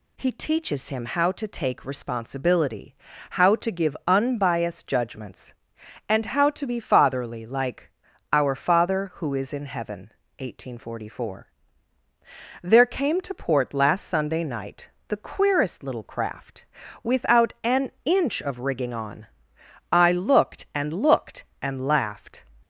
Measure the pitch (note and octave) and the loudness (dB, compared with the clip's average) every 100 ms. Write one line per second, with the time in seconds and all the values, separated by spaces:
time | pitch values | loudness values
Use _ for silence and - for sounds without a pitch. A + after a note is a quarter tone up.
0 | _ - C4 - - D#4 - C#3 - C3 | _ -4 -4 -4 -2 -2 -2 -4 -2 -6
1 | A#2+ F3 E3+ F#3 G#3+ - C3+ B2+ B2+ C#3+ | -6 -2 -2 -2 -6 -2 -4 -4 -6 -6
2 | - B2 A2+ C3+ E3 F3 C#3+ G#2+ - _ | -4 -6 -6 -2 2 4 2 -4 -14 _
3 | - - - - F#3 G#3+ A#3 E3+ D#3 C#3+ | -20 -20 -12 4 4 4 -2 0 -2 0
4 | - F#3+ A#3+ A#3+ F#3+ E3+ E3+ - - B2+ | 2 2 2 0 2 2 0 -4 -2 -2
5 | A#2+ - G#2 - - _ _ _ - - | -2 -6 -12 -12 -18 _ _ _ -20 -20
6 | - A3 A3 C4+ C#4+ D4 B3 A#3+ - F#3 | -2 -2 0 2 2 2 -4 -6 4 6
7 | C#3+ B2+ A#2+ A#2 A2+ C3+ C3 - - _ | 6 2 -6 -8 -6 -4 -4 -6 -20 _
8 | _ _ _ D3 C#3+ C3+ - E3+ F3 F#3+ | _ _ _ 2 2 0 2 2 2 0
9 | G3 - D3+ C3+ C3+ C#3+ C#3+ B2 A2+ F#2+ | -4 -6 -4 -2 -4 -6 -6 -8 -8 -10
10 | F#2 _ _ _ C3 - C3 A#2+ - A2+ | -14 _ _ _ -12 -10 -12 -10 -8 -10
11 | G#2+ - A2+ F#2+ - _ _ _ _ _ | -10 -6 -6 -6 -16 _ _ _ _ _
12 | _ _ - - - - F3 A3+ B3 - | _ _ -20 -20 -18 -12 4 6 6 2
13 | C#4 F4 - F4 - D3 B2+ C#3 C#3 F3+ | 0 0 -2 -8 2 2 2 2 2 2
14 | - D#3+ D3+ D#3+ D#3+ A#2 - - - _ | 0 0 0 -2 -2 -6 -8 -12 -16 _
15 | _ G#3 - - G4 F#4+ G3+ - C3+ A#2+ | _ -8 -6 0 2 2 0 -2 -6 -8
16 | - - A2 - - - _ - - - | -6 -4 -4 -4 -18 -20 _ -20 -20 -8
17 | - B3+ - A#3+ A#3 - A#3 C4 B3+ _ | -2 0 4 4 4 -2 0 0 -2 _
18 | - F#4+ D#4+ - C3 B2 C3 B2+ B2 A#2 | 0 2 2 -2 -4 -2 -4 -2 -4 -4
19 | G#2+ G#2 A2 _ _ _ - - _ F3 | -8 -10 -18 _ _ _ -20 -20 _ 4
20 | F3 F3+ G3+ C4 C3 - - D3 D3 E3+ | 4 4 4 4 4 -6 -8 -4 -4 0
21 | C#4+ C4 - - - _ C#3 C3+ C3 D3 | 4 4 2 -16 -16 _ -6 -4 0 0
22 | G#2+ G#2 - - - - | 0 -8 -18 -20 -20 -20